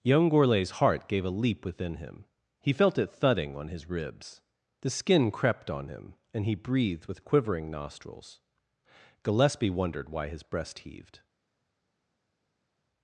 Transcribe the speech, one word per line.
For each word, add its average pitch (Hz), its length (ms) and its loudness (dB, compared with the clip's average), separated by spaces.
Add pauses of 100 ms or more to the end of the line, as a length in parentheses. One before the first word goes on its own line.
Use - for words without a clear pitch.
Young 151 260 4
Gourlay's 123 420 4
heart 101 360 2
gave 98 180 0
a 92 40 0
leap 104 340 0
within 87 320 -6
him; 71 300 -14 (340)
he 139 140 0
felt 190 240 2
it 107 140 -2
thudding 85 440 0
on 73 120 -8
his 80 200 -10
ribs. 80 540 -8 (400)
The 139 80 -4
skin 143 400 2
crept - 400 -2
on 69 200 -8
him, 60 280 -16 (180)
and 107 120 -4
he 110 100 0
breathed 104 520 -2
with - 200 -12
quivering 98 460 0
nostrils. - 680 -14 (840)
Gillespie 113 480 2
wondered 85 400 -2
why 78 180 -4
his 78 140 -10
breast - 380 -8
heaved. - 420 -20 (1800)